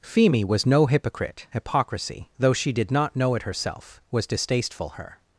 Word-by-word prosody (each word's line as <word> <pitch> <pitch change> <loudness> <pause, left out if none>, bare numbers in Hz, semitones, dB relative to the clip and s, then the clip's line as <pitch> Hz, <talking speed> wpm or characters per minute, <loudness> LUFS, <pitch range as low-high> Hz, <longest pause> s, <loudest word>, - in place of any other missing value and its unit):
Feemy 215 - +4
was 105 +1 +1
no 145 +4 +6
hypocrite; 145 +2 -2
hypocrisy, - - -3
though 130 0 +5
she 135 +3 -1
did 115 -2 -2
not 145 +2 +1
know 130 -2 +1
it 105 - -6
herself, 95 - -7
was - - -1
distasteful 120 -3 -2
her. - - -16
130 Hz, 165 wpm, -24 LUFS, 115-145 Hz, -, no